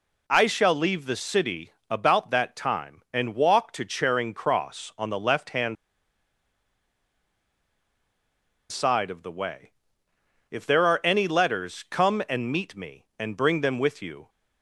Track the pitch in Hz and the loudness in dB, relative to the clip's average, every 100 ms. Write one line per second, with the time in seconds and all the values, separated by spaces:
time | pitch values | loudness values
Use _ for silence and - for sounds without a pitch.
0 | _ _ _ 147 226 - 196 147 170 185 | _ _ _ 4 4 4 2 4 0 -2
1 | 131 120 - 202 139 85 80 _ _ 107 | -4 -6 -2 -2 -2 -6 -12 _ _ 0
2 | 147 165 117 123 120 - 135 98 71 76 | 2 2 2 -2 -2 -4 -4 -4 -6 -20
3 | _ 127 120 107 156 214 - - 104 - | _ -4 -4 0 4 4 2 -10 -8 -2
4 | 139 123 117 107 151 117 71 - - - | 0 0 -2 -4 0 0 -2 -14 -16 -8
5 | 110 101 110 147 - 127 117 110 _ _ | -6 -2 0 -2 -2 -4 -4 -6 _ _
6 | _ _ _ _ _ _ _ _ _ _ | _ _ _ _ _ _ _ _ _ _
7 | _ _ _ _ _ _ _ _ _ _ | _ _ _ _ _ _ _ _ _ _
8 | _ _ _ _ _ _ _ - 135 120 | _ _ _ _ _ _ _ -2 2 2
9 | 95 87 85 85 95 65 - _ _ _ | -2 -8 -10 -6 -6 -6 -20 _ _ _
10 | _ _ _ _ _ 117 - 147 175 170 | _ _ _ _ _ -10 2 4 4 4
11 | 170 202 190 160 180 113 90 - - - | 2 0 2 2 2 0 -6 -12 -10 2
12 | 190 208 - 127 120 156 196 101 82 69 | 2 2 -4 -4 -2 -4 -6 -12 -14 -14
13 | _ - 110 101 143 165 139 127 143 - | _ -8 -8 0 0 2 0 0 -2 -2
14 | 90 71 82 _ _ _ | -12 -12 -18 _ _ _